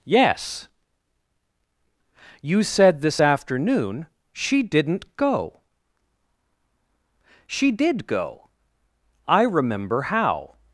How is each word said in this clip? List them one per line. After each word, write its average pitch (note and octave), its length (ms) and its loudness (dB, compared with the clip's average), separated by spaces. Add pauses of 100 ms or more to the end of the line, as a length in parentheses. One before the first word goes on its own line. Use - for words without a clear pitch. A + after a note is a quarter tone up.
"Yes." - 640 0 (1700)
"You F#3 220 0
said F#3 380 4
this D#3 200 0
afternoon C#3+ 840 0 (260)
she - 300 -2
didn't D#3+ 560 -2
go." B3+ 420 -2 (1900)
"She - 240 0
did A#3 360 -2
go. E2+ 440 -6 (800)
I F3+ 140 4
remember B2 640 -2
how." C#3 520 -4 (180)